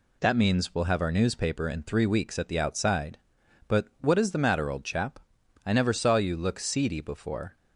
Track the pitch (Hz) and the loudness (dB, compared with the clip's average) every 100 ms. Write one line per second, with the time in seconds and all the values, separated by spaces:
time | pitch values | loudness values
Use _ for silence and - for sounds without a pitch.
0 | _ _ 113 123 101 90 85 85 87 87 | _ _ 2 4 4 4 0 -2 0 0
1 | 82 87 117 - 82 - 80 76 - 110 | 2 2 2 2 -4 -2 -4 -6 -2 0
2 | 110 107 - - 85 82 78 - 107 90 | 2 2 -2 -6 -4 -2 -2 -2 -2 -2
3 | 76 - _ _ _ _ _ 107 - _ | -4 -14 _ _ _ _ _ 0 0 _
4 | 135 175 220 160 135 85 71 69 - 85 | 0 2 0 0 0 2 0 -4 -4 -4
5 | 113 - _ _ _ _ 95 117 120 110 | -4 -8 _ _ _ _ -2 0 2 2
6 | 120 113 95 85 92 - - 135 139 80 | 2 2 2 -2 -4 -4 -4 -2 -2 -4
7 | 73 76 - 76 87 _ _ | -8 -10 -8 -8 -10 _ _